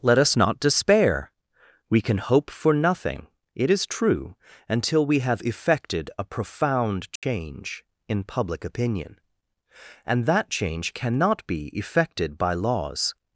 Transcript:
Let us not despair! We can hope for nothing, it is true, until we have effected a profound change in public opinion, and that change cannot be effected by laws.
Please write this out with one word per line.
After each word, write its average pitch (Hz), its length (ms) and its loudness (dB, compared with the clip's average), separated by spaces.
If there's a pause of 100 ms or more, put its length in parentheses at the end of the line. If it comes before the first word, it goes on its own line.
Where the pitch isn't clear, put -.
Let 120 140 6
us 135 180 4
not 110 240 2
despair! 143 720 2 (580)
We 113 120 4
can 107 160 0
hope 131 320 2
for - 240 0
nothing, 151 540 -2 (260)
it 131 160 0
is 196 160 2
true, 92 500 -2 (320)
until 143 380 2
we 143 140 2
have 123 220 0
effected 113 760 -2
a 98 60 -6
profound 113 880 -2
change 82 720 -8 (240)
in 104 160 -2
public 87 420 -4
opinion, 95 540 -4 (880)
and 120 200 0
that 175 240 2
change 82 440 -4
cannot 147 520 0
be 78 220 -4
effected 95 680 -2
by 90 160 2
laws. 87 600 -2 (220)